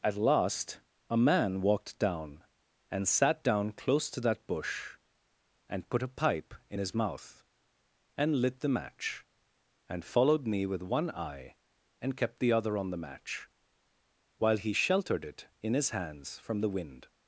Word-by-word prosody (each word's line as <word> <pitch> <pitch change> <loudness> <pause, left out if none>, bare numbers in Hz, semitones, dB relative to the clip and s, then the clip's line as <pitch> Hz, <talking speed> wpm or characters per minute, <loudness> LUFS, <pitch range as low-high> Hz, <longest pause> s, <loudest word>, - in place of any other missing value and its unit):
At 105 -1 +1
last 105 - +2 0.3
a 115 - +3
man 95 -5 +4
walked 105 +1 +1
down 80 -8 -2 0.5
and 95 0 -2
sat - - +5
down 105 0 +2
close 140 +7 +1
to 130 - -6
that 115 -2 0
bush, - - -4 0.7
and 95 -3 -5
put 120 - +1
a 130 - -2
pipe 130 - -1 0.2
in 100 - -5
his 100 0 -3
mouth, 110 -3 -3 0.7
and 145 -2 +2
lit 130 +1 0
the 145 - 0
match, 125 - -3 0.6
and 85 -1 -6
followed 135 +2 +4
me 100 -3 +1
with 95 -2 -2
one 90 - 0
eye 70 -2 -9 0.4
and 130 +1 -2
kept 120 -2 -2
the 120 -2 +4
other 110 -2 +2
on 95 -2 -2
the 90 - -4
match, 70 -6 -8 0.9
while 110 0 +4
he 105 +1 -2
sheltered 185 - +2
it 75 - -13
in 110 +2 -1
his 140 +1 +3
hands 75 -6 -6
from 110 -2 -4
the 110 - +2
wind. 80 -10 -7
105 Hz, 165 wpm, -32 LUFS, 95-125 Hz, 0.9 s, sat